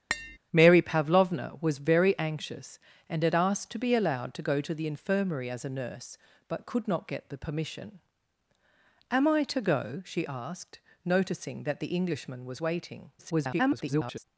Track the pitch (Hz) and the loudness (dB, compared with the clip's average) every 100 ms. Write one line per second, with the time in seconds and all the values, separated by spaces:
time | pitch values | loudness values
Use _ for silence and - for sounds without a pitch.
0 | _ - - - _ 160 165 175 - 160 | _ -8 -8 -20 _ 10 10 10 6 -2
1 | 151 185 185 160 120 139 160 139 143 165 | 4 4 4 0 -6 -2 -2 0 2 4
2 | 190 190 160 156 - - - - - - | 4 2 -4 -6 -10 -12 -14 -20 -20 -20
3 | _ 160 165 165 185 202 - 214 247 240 | _ 0 2 4 2 0 -6 -4 0 2
4 | 185 127 123 - 151 143 143 156 156 147 | 2 -2 -6 -6 -2 -2 -2 -6 -4 -6
5 | - 196 196 147 123 123 139 131 120 101 | -2 0 0 -4 -6 -6 -6 -6 -6 -10
6 | - - _ _ _ 165 - 240 214 170 | -16 -20 _ _ _ -8 -4 -6 -2 -4
7 | - 143 _ 139 - 151 160 - 214 208 | -4 -10 _ -10 -6 -6 -6 -8 -14 -16
8 | _ _ _ _ _ _ _ _ _ _ | _ _ _ _ _ _ _ _ _ _
9 | _ 254 294 302 285 269 190 139 110 147 | _ 2 2 2 0 -2 0 0 -2 -10
10 | 180 175 160 131 123 180 - - _ _ | -6 -6 -4 -6 -8 -10 -14 -20 _ _
11 | 175 185 185 180 - 127 135 143 151 175 | 0 2 2 -4 -6 -6 -6 -4 -4 -2
12 | 180 147 - 123 127 127 160 170 - 120 | -2 -4 -8 -12 -12 -6 -4 -4 -6 -16
13 | - _ - 165 139 - 269 180 139 147 | -18 _ -2 -2 0 2 2 2 0 0
14 | 120 113 - | -2 -10 -16